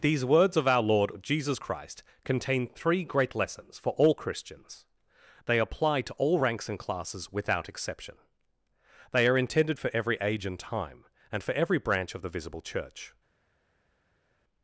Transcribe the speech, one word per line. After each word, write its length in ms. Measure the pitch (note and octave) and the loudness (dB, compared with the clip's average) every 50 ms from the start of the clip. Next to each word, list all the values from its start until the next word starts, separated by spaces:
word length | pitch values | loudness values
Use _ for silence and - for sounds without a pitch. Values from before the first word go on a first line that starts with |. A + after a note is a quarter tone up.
These 240 | - D3 D#3 C#3 B2+ | 2 2 2 2 4
words 320 | B2+ C#3+ D#3+ F#3 F#3+ - | 4 6 6 6 6 4
of 100 | E3 C3 | 2 4
our 140 | C3+ B2+ B2 | 4 4 4
Lord 400 | A2 G#2+ A2 G#2 G2+ G2 - G2 | 6 6 4 4 4 2 -2 -12
Jesus 380 | - - D3 D#3 C3 C#3+ C3+ | -4 -2 -2 -2 0 -2 -4
Christ 460 | - - - F#2 D2 D2 - - - - _ _ _ _ | -4 -4 -6 -6 -6 -8 -14 -16 -20 -20 _ _ _ _
contain 460 | - C3 B2 - - C3+ B2+ B2 A#2 | -2 -2 0 0 0 -2 -2 -2 -4
three 340 | - - - E3 E3+ F#3+ E3+ | -8 -4 0 0 0 0 -2
great 320 | C#3 - C#3 C3 - - | -2 0 0 0 0 0
lessons 420 | A2+ G2 - - - - - - | -2 -2 -2 -4 -16 -18 -20 -20
for 140 | - - B2 - | -6 -4 -4 2
all 160 | - C#3+ D#3 D3 | 6 6 6 6
Christians. 720 | - - G#2 - - - - F#2+ E2 - - - - _ _ _ _ _ _ _ _ - - - - - | 2 -2 -6 -6 -6 -10 -14 -18 -18 -18 -20 -20 -20 _ _ _ _ _ _ _ _ -20 -20 -20 -12 -2
They 160 | - A#2+ A#2 | 0 2 2
apply 420 | A2+ - - - D3+ D3+ D3+ C#3 | 2 0 -2 0 0 2 2 0
to 120 | B2 - - | -2 -6 -4
all 260 | - C3 D3 F3+ D#3+ | -2 0 2 2 2
ranks 300 | C3+ A#2 A2+ G#2+ - - | 2 0 0 -2 -6 -6
and 100 | G#2 F2+ | -8 -6
classes 540 | - - G2 F2+ E2+ - - F#2+ E2 - | -4 -6 -6 -4 -6 -8 -10 -12 -12 -6
without 360 | - G#2 G2 - G2 F2 - - | -6 -4 -2 0 -2 -2 -2 -8
exception. 460 | D#2+ - - - F2+ - - - - _ _ _ _ _ _ _ _ _ _ _ _ _ _ _ - - - - | -12 -10 -8 -8 -8 -10 -12 -16 -16 _ _ _ _ _ _ _ _ _ _ _ _ _ _ _ -20 -20 -16 -2
They 160 | - B2+ A#2+ | 2 4 4
are 120 | B2 B2+ C3 | 6 4 4
intended 380 | B2+ A#2+ - D#3 D#3 D#3 D3+ - | 2 2 2 2 2 2 0 -2
for 100 | - B2+ | -4 -2
every 240 | - A#2 A2 A#2 A2+ - | -2 0 0 0 -2 0
age 260 | G2+ G#2 G#2+ G#2 G2+ | 0 0 0 0 -2
and 120 | G2 F#2 F2+ | -6 -6 -6
time, 460 | - - A#2+ A2 F2 C#2+ - - - _ _ _ _ _ | -8 -6 -4 -4 -4 -6 -10 -18 -20 _ _ _ _ _
and 100 | - G#2 | -8 -6
for 100 | - - | -4 -2
every 260 | B2 C3+ E3 - G3 D3+ | -2 -2 0 0 0 -2
branch 360 | - A2+ G2+ F#2 F#2 - - | 0 0 0 0 0 -4 -8
of 80 | F#2 | -8
the 80 | E2 F2+ | -8 -6
visible 320 | E2+ F2 D2+ - - E2 | -6 -6 -8 -6 -12 -12
church. 540 | _ - - F#2+ D2 C2+ _ - - - _ _ _ _ _ _ _ _ _ _ _ _ _ _ _ _ _ _ _ _ _ _ _ _ _ _ _ _ _ _ | _ -6 -6 -6 -6 -6 _ -16 -18 -18 _ _ _ _ _ _ _ _ _ _ _ _ _ _ _ _ _ _ _ _ _ _ _ _ _ _ _ _ _ _